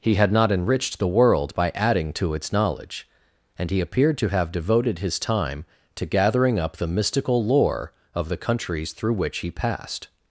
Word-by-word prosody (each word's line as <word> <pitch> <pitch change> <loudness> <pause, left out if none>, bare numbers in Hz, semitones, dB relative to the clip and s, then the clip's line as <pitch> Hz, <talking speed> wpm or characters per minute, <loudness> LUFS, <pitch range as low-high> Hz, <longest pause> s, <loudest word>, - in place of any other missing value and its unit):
He 110 -1 +3
had 105 -1 +4
not 110 0 +4
enriched 130 +8 0
the 100 - 0
world 95 - +4
by 85 -1 0
adding 95 -8 +1
to 90 -5 -2
its 80 - -5
knowledge, - - -2 0.5
and 90 -1 -4
he 95 - 0
appeared 130 - +2
to 110 -4 0
have 90 -4 0
devoted 110 +4 +1
his 95 -3 -2
time 75 -10 -2 0.3
to - - -5
gathering 110 +4 +3
up 80 -1 -4
the 85 - -3
mystical 115 +6 +1
lore 135 +6 +2 0.2
of 85 -2 -2
the 90 0 -3
countries 85 -9 -3
through 110 +8 -2
which 95 - -2
he 85 - -5
passed. - - -5
100 Hz, 185 wpm, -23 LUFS, 85-115 Hz, 0.5 s, had